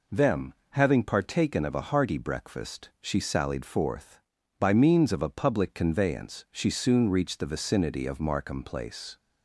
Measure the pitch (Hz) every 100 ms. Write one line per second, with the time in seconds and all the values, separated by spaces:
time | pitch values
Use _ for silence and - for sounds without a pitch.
0 | _ 95 143 76 65 - _ - 139 135
1 | 110 104 95 - 160 - 76 67 - 143
2 | 135 71 58 64 - 62 57 - - _
3 | - 101 - 92 71 69 64 107 73 55
4 | - - _ _ _ _ 98 104 147 170
5 | 143 82 76 - 139 107 92 - 85 80
6 | 95 60 - - - - 107 - - 123
7 | 113 92 82 - 73 76 - 107 78 67
8 | 65 69 78 71 - 67 64 67 58 -
9 | - - _ _